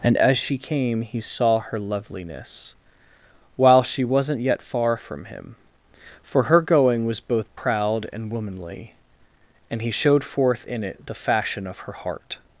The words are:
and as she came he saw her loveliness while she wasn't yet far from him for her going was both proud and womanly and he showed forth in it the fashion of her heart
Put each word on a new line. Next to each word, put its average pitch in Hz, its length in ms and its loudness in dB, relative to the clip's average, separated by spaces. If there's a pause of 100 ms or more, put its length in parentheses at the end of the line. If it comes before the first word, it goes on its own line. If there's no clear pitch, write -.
and 123 140 4
as 127 200 4
she - 200 -4
came 123 460 -2
he 113 180 -6
saw 113 380 2
her 110 200 -6
loveliness 98 920 -8 (800)
while 127 280 8
she - 200 -4
wasn't 131 380 0
yet 127 220 0
far 117 340 -2
from 78 280 -12
him - 300 -14 (680)
for 131 200 2
her 165 180 6
going 131 440 4
was 113 140 -2
both - 360 -2
proud 110 580 -2
and 110 180 -8
womanly 98 600 -8 (760)
and 113 100 -6
he 117 100 -4
showed 143 320 2
forth 127 440 0
in 113 180 -6
it - 220 -10
the 110 80 -10
fashion 107 520 -2
of 92 140 -10
her - 120 -12
heart - 440 -8 (240)